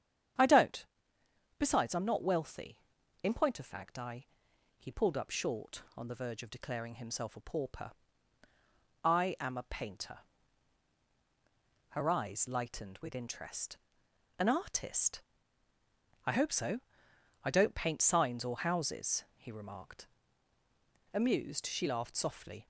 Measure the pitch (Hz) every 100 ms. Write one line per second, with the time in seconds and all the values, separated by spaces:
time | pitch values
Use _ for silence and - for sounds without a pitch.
0 | _ _ _ - 262 269 139 - - _
1 | _ _ _ _ _ _ 285 240 117 175
2 | 202 226 170 175 156 - - - _ _
3 | _ _ 196 233 302 - 131 98 95 -
4 | 123 120 - _ _ _ _ _ - -
5 | 202 135 - - 139 113 - - - -
6 | 120 120 123 117 110 - - 120 117 117
7 | 117 - 120 - - 160 131 - - -
8 | _ _ _ _ - _ _ _ _ _
9 | 165 170 185 - 131 127 - - 113 90
10 | - - - _ _ _ _ _ _ _
11 | _ _ _ _ _ _ _ _ _ 151
12 | 147 170 101 98 - 127 120 - 98 95
13 | 165 127 120 - 76 - - - _ _
14 | _ _ _ - 196 294 392 - - -
15 | - - _ _ _ _ _ _ _ _
16 | _ _ - 220 302 - 120 226 _ _
17 | - _ _ _ 135 170 208 - 165 156
18 | - 170 135 120 123 120 170 175 151 55
19 | - - - _ - 107 101 98 90 -
20 | - _ _ _ _ _ _ _ _ _
21 | _ 202 247 175 - 143 - - 165 120
22 | 120 - 156 - - 98